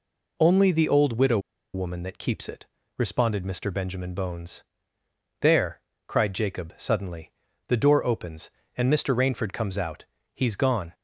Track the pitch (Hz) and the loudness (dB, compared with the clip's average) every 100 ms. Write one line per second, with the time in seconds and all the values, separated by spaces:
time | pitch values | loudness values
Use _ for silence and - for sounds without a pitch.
0 | _ _ _ _ 165 190 196 160 156 147 | _ _ _ _ 4 6 4 4 4 4
1 | 143 113 131 110 - _ _ 95 92 87 | 4 2 2 2 -2 _ _ -4 -4 -4
2 | 90 - - 107 - - - _ _ - | -6 -4 -4 -2 -4 -8 -18 _ _ -4
3 | 117 - 117 104 92 92 104 95 95 92 | -2 0 0 0 -4 -4 -2 -4 -4 -6
4 | 90 90 92 85 85 - _ _ _ _ | -6 -4 -4 -6 -10 -14 _ _ _ _
5 | _ _ _ _ 151 156 87 - _ _ | _ _ _ _ 2 2 0 -6 _ _
6 | - 127 107 98 104 - 82 - - 107 | -2 0 0 0 -2 -4 -10 -8 -2 -2
7 | 95 85 - _ _ _ _ 120 143 147 | -2 -10 -12 _ _ _ _ 2 4 4
8 | 131 113 85 78 - _ _ - 123 147 | 2 -4 -6 -10 -12 _ _ -2 0 2
9 | - 120 131 120 107 - 104 95 85 80 | 2 0 0 0 -4 -2 -4 -2 -4 -8
10 | - _ _ _ 127 - 135 113 85 _ | -20 _ _ _ -2 0 0 0 -4 _